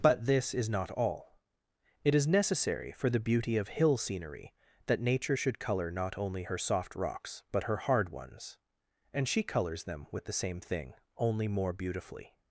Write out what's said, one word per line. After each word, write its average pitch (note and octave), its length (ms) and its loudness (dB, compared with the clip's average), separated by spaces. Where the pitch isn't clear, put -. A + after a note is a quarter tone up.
But C3 240 6
this C3 280 2
is A#2 160 0
not F#2+ 220 0
all. F2+ 460 -2
It D3 120 4
is D3 120 4
necessary D3+ 640 2
for - 180 0
the A#2 100 4
beauty A2+ 380 2
of G2+ 100 0
hill D#3 300 4
scenery E2+ 560 -6
that A#2+ 120 2
Nature B2+ 380 2
should B2+ 220 -2
colour F#2 320 -2
not F#2 260 -4
only F#2 260 -4
her F2+ 140 -4
soft - 380 -2
rocks, - 560 -6
but G2 140 0
her G#2+ 120 0
hard A2 320 2
ones; C2 480 -14
and C3+ 160 -2
she A3 140 0
colours F2 400 -2
them D2+ 280 -8
with - 140 -6
the - 80 -8
same F2+ 260 -4
thing, D#2 360 -6
only A2 300 0
more G2 240 0
beautifully. F#2 600 -8